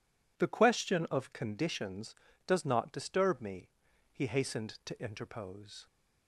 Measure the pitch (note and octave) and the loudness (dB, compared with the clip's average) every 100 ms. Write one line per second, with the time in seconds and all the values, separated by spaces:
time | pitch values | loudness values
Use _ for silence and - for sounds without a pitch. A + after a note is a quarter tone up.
0 | _ _ _ _ - - A#3 A3+ - F3 | _ _ _ _ -2 6 6 6 0 0
1 | E3 C#3 - - A2+ G#2 A2 - G2+ F#2+ | 2 -2 -4 -6 -6 -2 -4 -2 -6 -8
2 | A2 - _ _ - F3+ C#3+ A#2 - - | -10 -14 _ _ 0 0 4 2 2 -10
3 | - F#3+ F#3+ D#3 G#2+ F#2 - _ _ _ | -4 2 2 0 -4 -8 -14 _ _ _
4 | _ - C3 C3+ C3 B2 A2 - - - | _ -4 0 0 0 -4 -6 -10 -12 -8
5 | - G#2+ A#2 A#2 F#2+ G2 G2+ - - _ | -8 -8 -10 -8 -10 -12 -16 -18 -20 _
6 | _ _ | _ _